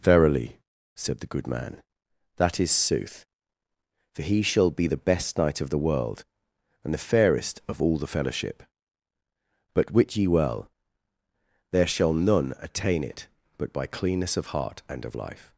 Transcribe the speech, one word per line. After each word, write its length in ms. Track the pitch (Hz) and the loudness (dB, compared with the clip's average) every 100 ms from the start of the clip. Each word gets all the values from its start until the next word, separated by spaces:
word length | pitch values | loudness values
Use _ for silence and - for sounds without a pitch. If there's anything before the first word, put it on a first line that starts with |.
"Verily," 560 | - 87 78 69 60 - _ _ _ | 8 6 6 2 -4 -14 _ _ _
said 240 | - - 64 | -10 -6 -6
the 80 | - | -6
good 180 | 71 | -8
man, 360 | 60 60 - - _ _ _ _ _ - | -6 -8 -8 -14 _ _ _ _ _ 0
"that 220 | 87 - | 0 2
is 120 | 87 | 2
sooth, 540 | - - 64 50 - _ _ _ _ _ _ _ _ _ | 4 4 0 -2 -14 _ _ _ _ _ _ _ _ _
for 80 | - | -10
he 200 | 78 104 | -2 0
shall 300 | 104 110 90 | 2 2 2
be 160 | 73 85 | 2 -2
the 80 | 69 | 0
best 400 | - 90 - - | 0 0 -2 -2
knight 220 | 78 - | -2 -2
of 100 | 69 | -4
the 80 | 76 | -2
world, 460 | 78 71 57 50 - _ _ _ _ _ | 0 -2 -4 -8 -18 _ _ _ _ _
and 100 | 73 | -6
the 40 | 78 | -6
fairest 640 | - 117 101 65 - - - | 0 4 4 2 -4 -10 -12
of 140 | - | -2
all 160 | 82 80 | 0 0
the 100 | 73 | -4
fellowship. 560 | 80 65 - - - - _ _ _ _ _ _ _ _ _ _ | -4 -4 -4 -8 -10 -20 _ _ _ _ _ _ _ _ _ _
But 180 | - - | -2 2
wit 240 | 104 - | 2 2
ye 120 | 107 95 | 0 2
well, 420 | 85 71 53 - _ _ _ _ _ _ _ _ _ _ | 2 2 -4 -12 _ _ _ _ _ _ _ _ _ _
there 160 | 90 85 | 2 2
shall 260 | - 82 | 2 2
none 400 | 80 95 98 67 64 | 2 4 2 2 -8
attain 440 | - - 101 85 | -10 -4 -2 -2
it 240 | 67 - - _ _ - | -4 -10 -20 _ _ -10
but 160 | 73 | -6
by 120 | 69 69 | -6 -8
cleanness 500 | - 92 92 90 90 | -4 -2 -2 -2 -4
of 100 | |
heart 380 | - 76 58 - - | -4 -6 -6 -10 -12
and 180 | 65 | -10
of 120 | 58 | -10
life." 380 | 60 50 - - | -10 -12 -14 -20